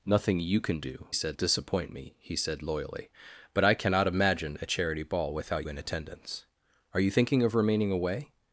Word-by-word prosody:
"Nothing 105 -2 +3
you 95 +6 +1
can 80 - -2
do 65 -3 -10
said - - -1
disappoint - - 0
me," 65 - -14
he - - -9
said 75 -2 -1
loyally; 75 0 -6 0.4
"but - - +3
I - - +9
cannot 95 0 +2
imagine 90 -5 +1
a - - -5
Charity 80 -4 -1
Ball 75 - -2
without 75 - -4
in 75 -1 -8
attendance. 70 - -7 0.5
Are 90 - +1
you 95 0 +3
thinking 125 +5 +4
of 115 -1 +2
remaining 110 -2 +3
away?" 95 +9 -2
95 Hz, 185 wpm, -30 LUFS, 80-105 Hz, 0.5 s, I